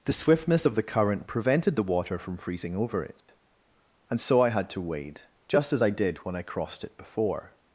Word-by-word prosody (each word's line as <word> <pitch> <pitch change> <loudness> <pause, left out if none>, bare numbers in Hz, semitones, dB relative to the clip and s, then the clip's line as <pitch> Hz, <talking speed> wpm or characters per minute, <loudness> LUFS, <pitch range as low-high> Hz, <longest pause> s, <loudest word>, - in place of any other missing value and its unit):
"The 140 - +1
swiftness 160 +2 +5
of 150 -7 +3
the 110 - +1
current 105 -2 0
prevented 135 - +1
the 110 - +1
water 90 -1 -2
from 90 +1 -9
freezing 90 -1 -5
over 110 +2 -2
it; - - -15 0.8
and 120 - -1
so 125 +2 +6
I 125 - +6
had 100 -5 -2
to 95 - -4
wade, 75 -4 -8 0.3
just 145 +1 +3
as 135 - +3
I - - +5
did 95 -7 -2
when 90 +3 -8
I 90 - -5
crossed - - -6
it - - -13
before. - - -4
105 Hz, 210 wpm, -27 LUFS, 90-130 Hz, 0.8 s, so